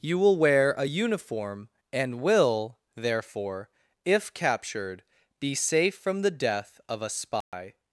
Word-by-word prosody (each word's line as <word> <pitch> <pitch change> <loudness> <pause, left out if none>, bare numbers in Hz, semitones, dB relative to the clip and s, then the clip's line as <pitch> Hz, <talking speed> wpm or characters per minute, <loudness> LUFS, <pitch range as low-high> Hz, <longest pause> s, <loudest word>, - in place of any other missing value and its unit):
You 170 +4 0
will 200 +1 +6
wear 140 -4 +6
a 135 - 0
uniform, 135 - -3 0.2
and 125 -2 -2
will, 115 - +3 0.2
therefore, 110 -4 -4 0.4
if 205 +3 +2
captured, 95 -1 -3 0.4
be 140 0 -2
safe 160 +7 +3
from 195 0 -3
the 200 0 +3
death 105 - -3
of 110 -1 -6
a 110 - -4
spy. 90 -2 -6
135 Hz, 135 wpm, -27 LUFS, 110-180 Hz, 0.4 s, will